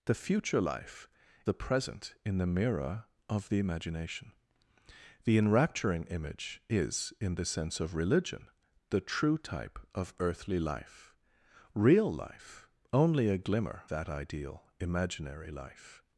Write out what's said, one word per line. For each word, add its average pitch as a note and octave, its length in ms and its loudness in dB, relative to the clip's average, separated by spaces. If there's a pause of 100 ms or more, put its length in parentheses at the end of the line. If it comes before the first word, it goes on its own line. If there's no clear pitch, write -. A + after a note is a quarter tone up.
The A#2 100 2
future F#3 460 0
life - 460 -6 (360)
the G2+ 100 2
present - 640 -4 (100)
in G2 120 0
the F2+ 100 2
mirror F2+ 560 0 (260)
of G#2 180 -2
the G2+ 120 2
imagination: E2 720 -4 (880)
the A2 160 6
enrapturing G#2+ 720 4
image - 600 -8
is F2 520 0
in F2+ 160 0
the F2 100 -2
sense - 340 -4
of E2 140 -2
religion F#2+ 560 0 (400)
the G2+ 100 2
true D3+ 380 0
type - 400 -8 (160)
of F#2+ 240 -6
earthly F2+ 400 -2
life, - 580 -6 (600)
real C3+ 360 6
life - 560 -10 (240)
only C#3+ 360 4
a G2 100 4
glimmer F#2+ 520 -2
that D#2 180 -4
ideal, C#2+ 560 -8 (160)
imaginary E2 720 -4
life. - 520 -16 (140)